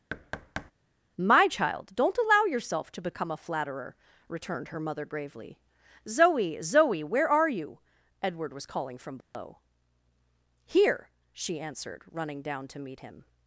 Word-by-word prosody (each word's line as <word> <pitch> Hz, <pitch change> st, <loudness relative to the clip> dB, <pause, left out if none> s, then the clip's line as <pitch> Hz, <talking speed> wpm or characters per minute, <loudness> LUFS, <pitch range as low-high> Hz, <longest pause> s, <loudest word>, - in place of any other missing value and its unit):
"My 240 Hz, -, +8 dB
child, 200 Hz, -, -3 dB
don't 305 Hz, -, +1 dB
allow 430 Hz, -3 st, +6 dB
yourself 235 Hz, -, -3 dB
to -, -, -11 dB
become 175 Hz, -1 st, -5 dB
a 155 Hz, -, -6 dB
flatterer," 150 Hz, -5 st, -6 dB, 0.3 s
returned 165 Hz, 0 st, -8 dB
her 165 Hz, -, -9 dB
mother 150 Hz, -1 st, -6 dB
gravely. 145 Hz, -7 st, -11 dB, 0.5 s
"Zoe, 225 Hz, -, +4 dB
Zoe, 170 Hz, -, +4 dB
where 290 Hz, -, +1 dB
are 310 Hz, +2 st, +5 dB
you?" 175 Hz, -, -6 dB, 0.4 s
Edward 165 Hz, -7 st, -4 dB
was 140 Hz, 0 st, -10 dB
calling 130 Hz, -3 st, -7 dB
from 140 Hz, +1 st, -13 dB
below. 125 Hz, -, -15 dB, 1.1 s
"Here," -, -, +3 dB, 0.2 s
she -, -, -6 dB
answered, -, -, -8 dB
running 155 Hz, -4 st, -8 dB
down 140 Hz, -2 st, -7 dB
to 145 Hz, -, -14 dB
meet 135 Hz, -1 st, -13 dB
him. -, -, -19 dB
160 Hz, 140 wpm, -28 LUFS, -, 1.1 s, My